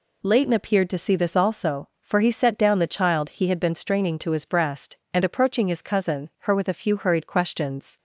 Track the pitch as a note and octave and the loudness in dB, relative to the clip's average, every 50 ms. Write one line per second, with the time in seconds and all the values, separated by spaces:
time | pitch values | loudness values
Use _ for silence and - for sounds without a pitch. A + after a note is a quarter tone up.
0 | _ _ _ _ - F#3+ G#3 C4 C#4+ B3 A#3 G#3+ - - G#3+ G3 F#3+ F3+ F#3+ F3 | _ _ _ _ 0 2 2 2 4 2 0 -2 0 2 2 2 2 2 -2 -4
1 | - - F#3+ E3+ F3 E3+ - F#3 F3+ G#3+ A3 - - D#3+ C#3+ C#3 D3 _ _ _ | 0 0 0 2 0 0 2 2 2 2 0 -2 -4 -4 -4 -4 -8 _ _ _
2 | _ _ - G#3 G#3+ A#3+ A3+ - - A#3+ A3+ - G#3 G#3 G#3 F#3+ E3+ E3 - - | _ _ 0 2 2 2 2 2 0 0 2 4 2 2 4 2 0 0 0 0
3 | F#3+ F3+ E3+ D#3 D3+ - - - F#3 F3+ F#3 E3 F3+ E3 E3 - - - G3 G3+ | 2 2 2 0 -2 -4 -2 -2 0 0 0 0 0 -2 -2 -4 -4 -2 -2 0
4 | G3 F3 D#3+ D#3 - E3 D#3+ D3+ - _ - F3 E3 D3 C#3 - - - - _ | 0 -2 -2 -4 -2 -2 -2 -2 -2 _ 0 0 0 0 -4 -8 -12 -14 -16 _
5 | _ _ - F3+ F3+ - - - B3+ C4 - - G#3 F3+ F3 - - - G#3 G3 | _ _ 0 0 0 0 2 0 0 2 2 0 0 0 -2 -4 -4 -2 -2 -2
6 | F#3 - D3+ C#3 C#3+ - _ _ - - G3+ G3 F#3+ - F3 - - G#3+ G#3 G3+ | 0 -2 -4 -4 -6 -12 _ _ -2 0 0 0 0 -2 -6 -2 -2 -2 -2 0
7 | - F#3+ E3+ E3 - - - F3+ F3+ - - - D#3 C#3 C3+ C#3 - - - _ | 2 0 0 0 0 0 -2 0 0 0 -2 -4 -4 -4 -4 -8 -10 -14 -18 _